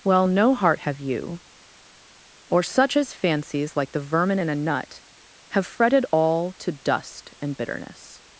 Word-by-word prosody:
well 185 -1 +5
no 205 +8 +4
heart 175 -9 +3
have 145 -1 -5
you, 140 +6 -5 1.1
or 175 - +4
such 265 +9 +2
As 290 -3 +1
fancies 150 -3 -2
like 140 -2 -2
the 150 - -2
vermin 170 +7 +1
in 175 -5 -1
a 150 - -1
nut 145 -3 -4 0.5
Have 195 -2 0
fretted 245 +6 +3
all 165 +3 +2
to 180 - -4
dust 140 -4 -4
and 145 -1 -5
bitterness.' 120 -2 -9
165 Hz, 155 wpm, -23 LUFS, 145-195 Hz, 1.1 s, well